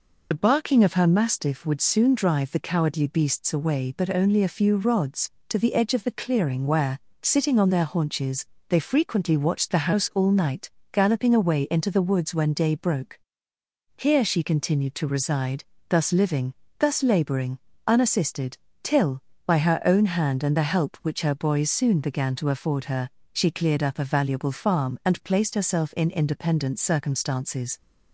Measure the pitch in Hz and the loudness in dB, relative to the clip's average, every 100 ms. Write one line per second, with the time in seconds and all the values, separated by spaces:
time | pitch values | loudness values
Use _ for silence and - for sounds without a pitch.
0 | _ _ _ 156 214 294 - 262 196 175 | _ _ _ 0 2 2 4 6 6 6
1 | 175 185 226 - 143 139 156 147 - 214 | 4 4 2 -2 -4 -4 -4 -2 0 2
2 | 247 262 185 147 139 160 - 175 160 156 | 2 2 2 0 0 -4 -2 0 0 0
3 | 147 160 147 - - 151 160 139 131 - | -2 0 0 -2 -4 -4 -2 -2 -4 -4
4 | 180 180 196 208 190 - 208 208 220 226 | -2 0 2 2 0 0 0 2 0 0
5 | 139 - - _ _ 202 233 - 226 240 | -2 -6 -10 _ _ -2 0 0 0 -2
6 | - - - 247 151 127 135 160 135 135 | -4 -8 -4 -2 0 -2 0 0 0 -4
7 | - - - 277 294 240 190 180 160 175 | -12 -8 -2 -2 2 2 4 2 0 -2
8 | 151 - 135 135 - - _ 170 - 277 | -2 -2 -4 -6 -10 -20 _ 0 2 0
9 | 330 208 170 156 151 180 - 170 147 208 | 0 -2 2 2 0 -2 -2 0 0 -2
10 | - 196 190 196 156 131 - - - - | 0 0 2 2 0 -4 -10 -20 -4 0
11 | 196 220 247 233 175 151 139 170 196 190 | 2 2 2 2 2 0 0 -2 0 0
12 | 180 196 160 160 151 151 160 156 180 139 | 0 -2 -2 -2 0 0 0 0 -2 -2
13 | - - _ _ _ _ _ _ _ _ | -6 -16 _ _ _ _ _ _ _ _
14 | 277 302 220 175 - 151 - 147 135 - | 0 2 2 -2 0 -2 0 -2 -2 -4
15 | 151 139 135 143 131 135 - - _ 170 | -4 -2 -2 -2 -2 -6 -10 -20 _ 0
16 | - 180 196 143 127 - - _ 294 - | 2 0 0 -2 -4 -8 -20 _ -2 0
17 | 262 185 147 135 127 131 - - - 233 | 2 2 0 -2 -4 -8 -14 -8 0 2
18 | 254 214 156 - 131 - _ _ - 285 | 2 0 -2 -4 -8 -8 _ _ 0 2
19 | 160 131 - - - 165 165 165 180 190 | 2 -2 -10 -12 0 2 2 2 2 2
20 | 208 175 147 131 147 151 151 180 143 - | 2 2 0 0 0 0 0 0 -2 -4
21 | 160 - 151 143 156 147 151 - 247 175 | -8 -2 -4 -2 0 0 -2 0 2 2
22 | 139 143 135 131 147 139 165 139 - 131 | 0 -2 -2 -2 -2 -2 -2 -4 -4 -6
23 | 127 - - - 170 - 165 147 143 139 | -6 -12 -12 -2 -2 0 0 0 -2 -2
24 | 139 143 139 131 143 131 214 175 131 123 | -2 0 0 -2 -4 -2 -2 0 -2 -4
25 | - 175 - 190 220 208 190 170 156 - | -2 -2 0 0 0 -2 -2 -2 -2 -2
26 | 165 165 147 147 165 160 139 135 - 156 | -2 0 -2 -2 -2 0 -2 -4 -2 -2
27 | 147 135 - 131 131 131 123 - _ _ | -2 -4 -4 -4 -6 -8 -8 -10 _ _
28 | _ | _